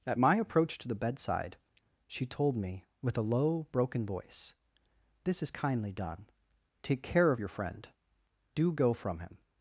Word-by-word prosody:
At - - -1
my 130 +10 +8
approach 165 -7 +2
to - - -11
the 115 - -2
bedside, 115 +6 -2 0.5
she 130 - -4
told 140 0 +1
me, 95 -3 -5 0.2
with 120 -2 -1
a - - +3
low 145 +8 +2
broken 125 -2 +1
voice, 95 -3 -6 0.7
"This 180 -1 0
is 150 - -1
kindly 120 -8 -1
done 95 +1 -8 0.5
take 135 -2 -1
care 175 -3 +6
of 120 -5 -1
your 100 -2 -4
friend - - -7 0.7
do 165 +3 +4
go 130 -6 +4
from 100 -7 -5
him!" 85 - -14
125 Hz, 170 wpm, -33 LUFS, 105-150 Hz, 0.7 s, my